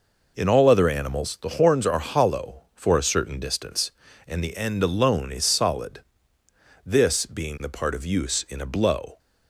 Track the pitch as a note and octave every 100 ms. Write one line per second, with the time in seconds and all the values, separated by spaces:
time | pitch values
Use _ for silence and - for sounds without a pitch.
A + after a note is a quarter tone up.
0 | _ _ _ - F#2 B2 C3+ G#2 E2+ D2
1 | C2+ C#2 D2 - - - E3 C#3+ G2 E2
2 | - D3 B2+ C#2 - - _ _ G2+ D#2+
3 | - - A#1 C2+ C2 - - - - _
4 | - - - E2+ E2 - A2 G#2 F#2 G2
5 | C3 F#2 C2+ B1+ - - G#2 C2+ A1 -
6 | _ _ _ _ _ _ _ _ - B2+
7 | G2+ - - - D#2 D2 C#2+ - D#2 -
8 | D2+ F#2 B1+ - - C#2 C2+ F#2 G#2+ C2+
9 | G1+ - _ _